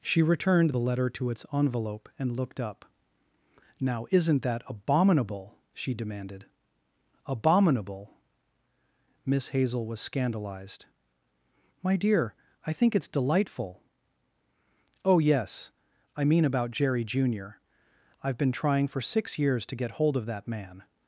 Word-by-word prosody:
She 165 Hz, -, +3 dB
returned 170 Hz, 0 st, +4 dB
the 130 Hz, -4 st, -1 dB
letter 125 Hz, +1 st, +1 dB
to 125 Hz, 0 st, -3 dB
its 115 Hz, -, -6 dB
envelope 120 Hz, -7 st, -1 dB
and 125 Hz, -3 st, -2 dB
looked 130 Hz, 0 st, -5 dB
up. 110 Hz, -4 st, -7 dB, 1.0 s
'Now 125 Hz, -3 st, -2 dB
isn't 165 Hz, -6 st, +4 dB
that 120 Hz, -2 st, -2 dB
abominable?' 115 Hz, -, +2 dB, 0.2 s
she 130 Hz, -, -3 dB
demanded. 100 Hz, -3 st, -8 dB, 0.8 s
'Abominable!' 125 Hz, -, +2 dB, 1.1 s
Miss 135 Hz, -1 st, 0 dB
Hazel 125 Hz, -3 st, 0 dB
was 115 Hz, -1 st, -5 dB
scandalized. 105 Hz, -7 st, -5 dB, 1.0 s
'My 190 Hz, +1 st, +2 dB
dear, 190 Hz, -, +2 dB, 0.3 s
I 155 Hz, -, -2 dB
think 235 Hz, +4 st, +3 dB
it's 195 Hz, -, +1 dB
delightful.' 145 Hz, -, -1 dB, 1.2 s
'Oh, 185 Hz, -2 st, +6 dB
yes 145 Hz, -10 st, +1 dB, 0.4 s
I 145 Hz, -, -1 dB
mean 160 Hz, +2 st, +5 dB
about 125 Hz, -4 st, 0 dB
Jerry 130 Hz, -2 st, +1 dB
Junior; 110 Hz, -4 st, -2 dB, 0.6 s
I've 135 Hz, -3 st, -3 dB
been 130 Hz, -3 st, +2 dB
trying 140 Hz, 0 st, +2 dB
for 135 Hz, -1 st, -5 dB
six 220 Hz, -, -1 dB
years 135 Hz, -7 st, +1 dB
to 130 Hz, -, -8 dB
get 120 Hz, +2 st, -5 dB
hold 150 Hz, -3 st, +3 dB
of 115 Hz, -4 st, -3 dB
that 110 Hz, -2 st, -7 dB
man.' 100 Hz, -4 st, -9 dB
130 Hz, 130 wpm, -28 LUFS, 110-150 Hz, 1.2 s, Oh